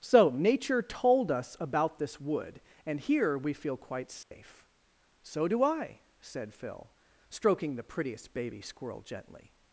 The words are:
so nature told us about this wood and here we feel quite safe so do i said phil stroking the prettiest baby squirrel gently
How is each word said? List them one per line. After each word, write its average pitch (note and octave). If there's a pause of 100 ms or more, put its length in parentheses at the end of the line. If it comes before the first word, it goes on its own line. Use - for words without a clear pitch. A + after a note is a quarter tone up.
so G#3+
nature A#3
told B3
us C3
about D#3
this -
wood C#3 (260)
and D3+
here G3
we C#3+
feel C#3
quite C3
safe - (560)
so D#3
do A#3
i C#4+ (200)
said A2
phil - (360)
stroking E3+
the A#2
prettiest -
baby A#2
squirrel A2
gently - (200)